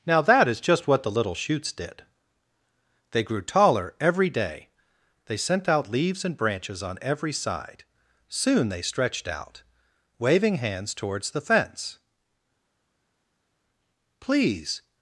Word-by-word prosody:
Now 165 -1 +5
that 150 - +7
is 115 -2 -1
just 170 +7 +2
what 135 -1 +4
the 110 - -3
little 105 -5 -1
shoots 150 - -3
did. - - -12 1.1
They 115 - +1
grew 110 -2 -5
taller 195 - +4
every 180 +4 +3
day; 100 - -5 0.6
they 110 - -4
sent 185 - 0
out 150 -3 +2
leaves 180 +10 -1
and 175 -4 -3
branches 100 -4 -3
on 95 -1 -8
every 150 +4 -2
side; 155 +2 -6 0.4
soon 260 - +2
they 90 -3 -7
stretched - - -2
out - - -9 0.6
waving 185 - +3
hands 105 - -4
towards 100 -1 -5
the 150 - -5
Fence. 225 +9 0 2.2
"Please 250 - 0
140 Hz, 130 wpm, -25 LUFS, 105-175 Hz, 2.2 s, that